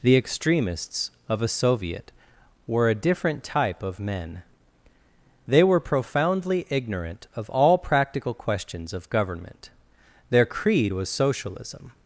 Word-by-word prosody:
The 130 +1 +8
Extremists 130 - -1 0.2
of 110 0 -1
a - - +2
Soviet 115 -8 -1 0.5
were 115 0 +2
a 110 - +2
different 170 - -1
type 120 - -1
of 95 +1 -7
men. 90 -4 -7 1.0
They 140 +7 +7
were 185 -1 +6
profoundly 175 +7 0
ignorant 105 - -5
of 110 -2 -8
all 150 +7 +6
practical 140 -6 0
questions 90 -6 -6
of 90 -1 -9
government; 95 -6 -4 0.6
their 120 -1 +6
creed 120 - +1
was 95 -1 -4
socialism. 135 +4 -3
120 Hz, 125 wpm, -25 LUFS, 95-145 Hz, 1.0 s, The